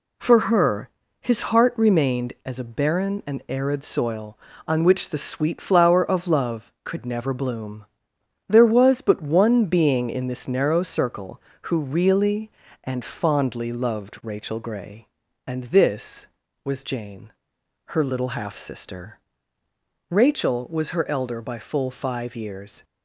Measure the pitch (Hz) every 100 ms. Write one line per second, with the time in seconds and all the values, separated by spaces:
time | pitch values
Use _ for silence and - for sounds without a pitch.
0 | _ _ - 233 196 220 139 104 123 _
1 | _ _ - 240 - 226 240 233 220 180
2 | 135 123 123 - - 127 120 113 147 175
3 | 196 202 - 139 - 135 139 143 - -
4 | 120 110 107 - - - - 160 170 190
5 | - 151 - - 151 - - 185 170 175
6 | - 180 175 151 123 113 - _ - -
7 | 120 120 123 127 135 117 107 107 - _
8 | _ _ _ _ - 220 233 233 262 254
9 | - - 147 165 220 240 190 175 151 131
10 | 120 127 127 127 - 127 143 165 180 -
11 | 123 - 95 - _ _ - 170 135 156
12 | 180 196 208 208 220 _ _ - - 127
13 | - - 165 147 131 117 120 120 123 107
14 | 101 - 113 104 - 113 113 104 90 107
15 | _ _ _ _ - 127 123 180 143 107
16 | - - - _ _ _ 139 139 - 127
17 | 104 98 107 _ _ _ _ _ - 165
18 | 139 127 127 120 104 - - - - 92
19 | 92 - _ _ _ _ _ _ _ _
20 | _ 175 277 285 147 123 123 160 156 170
21 | 147 143 123 117 117 120 - 147 131 -
22 | 135 123 120 117 107 95 98 - _ _